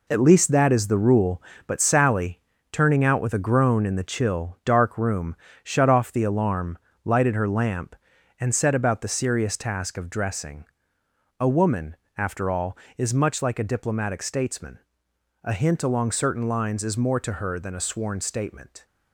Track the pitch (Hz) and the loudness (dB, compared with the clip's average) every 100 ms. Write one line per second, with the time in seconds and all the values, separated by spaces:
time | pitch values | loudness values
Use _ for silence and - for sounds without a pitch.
0 | _ 110 131 180 - 143 143 123 101 104 | _ 4 8 8 6 4 4 2 2 2
1 | 110 127 92 90 - - - - - 151 | 4 4 4 -2 -10 -20 -8 -2 2 4
2 | 143 101 90 87 _ _ _ - 151 143 | 4 2 -2 -8 _ _ _ 0 4 4
3 | 135 135 120 107 98 127 131 113 104 95 | 4 2 0 -2 2 4 4 2 2 -2
4 | 92 - 120 87 85 - - 120 117 - | -4 -2 0 0 -6 -6 2 4 4 0
5 | 113 98 85 85 - - - - 135 127 | -2 0 -4 -8 -18 -20 -4 2 4 4
6 | 117 120 107 104 107 92 87 85 _ _ | 2 -2 0 0 0 0 -4 -8 _ _
7 | 110 117 127 110 104 104 117 90 - - | 0 2 2 0 0 0 -2 -4 -10 -18
8 | _ _ _ _ 123 - 151 139 123 110 | _ _ _ _ -2 0 0 2 0 0
9 | - - 131 120 107 - 120 98 90 - | -4 -4 0 0 0 -4 -6 -6 -6 -8
10 | 87 107 98 - 76 73 - _ _ _ | -8 -4 -4 -6 -12 -16 -20 _ _ _
11 | _ _ _ _ 127 139 185 98 78 82 | _ _ _ _ 0 2 2 0 -6 -14
12 | _ - 101 - 95 92 90 - - - | _ -6 -6 -4 -4 -2 -4 -10 -18 -6
13 | 123 127 151 - 131 120 104 120 117 110 | -2 0 0 0 -4 -4 -4 -4 -4 -4
14 | 104 92 - 135 127 - 76 62 _ _ | -4 -6 -6 -6 -6 -8 -14 -18 _ _
15 | _ _ _ _ - 98 156 165 135 123 | _ _ _ _ -8 -2 0 0 0 0
16 | 117 - 139 113 117 117 107 104 107 107 | -2 -2 -2 -2 -4 -2 -4 -4 -4 -2
17 | 127 127 - 95 98 90 95 90 - - | -2 -2 -4 -6 -6 -6 -8 -8 -8 -6
18 | 110 98 - 117 104 71 - - _ _ | -6 -6 -6 -6 -8 -12 -20 -20 _ _
19 | _ | _